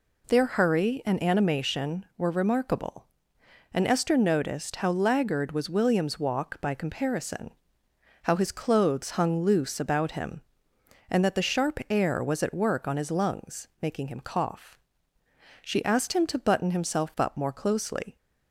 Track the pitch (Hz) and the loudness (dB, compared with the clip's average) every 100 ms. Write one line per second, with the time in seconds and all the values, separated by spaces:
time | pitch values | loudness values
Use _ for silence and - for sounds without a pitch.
0 | _ _ - 240 254 - 175 160 208 269 | _ _ 2 2 4 2 4 4 2 0
1 | - 185 175 190 190 143 135 147 143 175 | 0 2 4 4 4 2 -2 -4 -4 -6
2 | - - 175 175 196 247 254 - - - | -10 -4 -2 0 0 0 0 -4 -4 -12
3 | _ _ _ _ _ - _ 170 185 254 | _ _ _ _ _ -20 _ 0 2 0
4 | - 294 190 156 - 147 - - 180 180 | 2 2 4 2 0 -6 -8 -4 -2 2
5 | 202 262 240 147 139 151 147 180 240 214 | 2 2 0 -2 -2 -4 -2 0 2 2
6 | 151 - 143 127 156 - 143 139 156 - | 0 -2 -2 -2 -6 -6 -6 -4 -8 -4
7 | 269 214 - - - _ _ _ _ _ | -4 -2 -6 -10 -10 _ _ _ _ _
8 | _ _ - 170 185 - - 220 180 135 | _ _ 0 2 0 -2 2 4 4 0
9 | - - 170 165 180 196 131 - 147 147 | -4 0 2 2 2 2 0 -4 -2 0
10 | 156 - - 160 _ _ _ _ _ _ | -2 -4 -8 -10 _ _ _ _ _ _
11 | - 185 190 190 180 - 285 302 - 208 | -2 2 2 2 0 0 0 -2 -2 0
12 | 180 135 123 156 - 170 220 156 - 143 | 2 0 -2 -2 -2 0 0 0 -2 -4
13 | 147 160 196 50 - - - _ 160 - | -2 0 0 -2 -10 -16 -16 _ -6 -4
14 | 139 135 - 180 151 - - - _ _ | -8 -8 -6 -4 -4 -6 -20 -20 _ _
15 | _ _ _ _ - - - - - 233 | _ _ _ _ -20 -20 -4 -2 2 0
16 | - 370 330 269 - 190 180 175 170 160 | 2 0 0 0 2 2 2 0 0 -2
17 | 156 - 135 - 139 131 202 214 - - | -2 -2 -4 -2 -6 -4 -2 -2 -4 -8
18 | - _ _ _ _ | -8 _ _ _ _